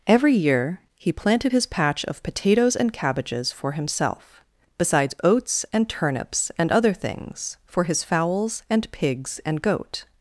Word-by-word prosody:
Every 240 +8 +7
year 150 - +2 0.2
he 175 - -1
planted 235 - +1
his 250 -1 +3
patch 145 -3 0
of - - -9
potatoes 235 +5 +3
and 235 -2 0
cabbages 130 - -2
for 140 +1 -6
himself, 150 -1 -4 0.3
besides 150 -6 +2
oats 230 +7 +3
and 220 +1 +2
turnips 145 -5 -1
and 170 -1 +1
other 225 -1 +5
things - - -8
for 180 - 0
his 165 -3 0
fowls 180 +6 -1
and 220 0 0
pigs 130 -4 -3
and 155 0 -2
goat. - - -2
175 Hz, 155 wpm, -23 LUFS, 145-225 Hz, 0.3 s, Every